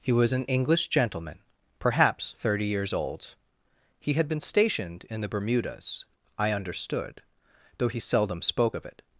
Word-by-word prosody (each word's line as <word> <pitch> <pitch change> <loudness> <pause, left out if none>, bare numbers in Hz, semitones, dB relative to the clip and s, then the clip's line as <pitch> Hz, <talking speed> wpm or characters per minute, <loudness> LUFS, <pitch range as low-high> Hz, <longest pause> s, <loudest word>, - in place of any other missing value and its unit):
He 130 - -1
was 120 +1 +5
an 130 0 0
English 130 +6 +2
gentleman, 85 -10 0 0.4
perhaps - - +3
thirty 105 0 0
years 100 -1 -1
old. - - -5 0.6
He 145 - -1
had 160 +1 +1
been 155 0 -2
stationed 110 - +1
in 110 -1 -5
the 105 - -4
Bermudas, 110 +4 -2 0.3
I 105 +1 +2
understood, 100 -4 -4 0.6
though 120 - +1
he 120 0 -4
seldom 100 -6 +2
spoke 115 +3 +2
of - - -7
it. - - -16
115 Hz, 155 wpm, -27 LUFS, 100-130 Hz, 0.6 s, was